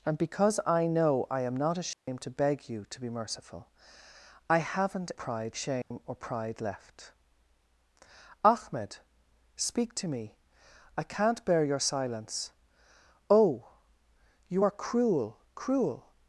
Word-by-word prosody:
And 155 0 0
because 200 +6 +3
I 165 0 +4
know 160 -6 +3
I 130 0 -1
am 125 0 -2
not 155 +6 +1
ashamed 130 -7 -6
to - - -8
beg 140 +1 0
you 110 -4 -8
to - - -10
be 120 -2 -7
merciful. 115 -2 -8 0.8
I 165 - +7
haven't 190 +2 -1
pride 115 -7 -6
shame 125 -4 -4
or 130 - -8
pride 115 -3 -6
left. 100 -5 -9 1.3
Ahmed! - - +4 0.6
Speak 240 0 0
to 190 - -2
me! 115 -8 -6 0.6
I 150 - -1
can't 220 +8 +1
bear 170 -4 +5
your 140 -1 +1
silence.... 120 -5 -1 0.8
Oh! 200 - +7 0.8
You 190 +3 +3
are 200 - +6
cruel, 205 - +1 0.2
cruel!" 270 0 -1
145 Hz, 130 wpm, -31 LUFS, 120-185 Hz, 1.3 s, I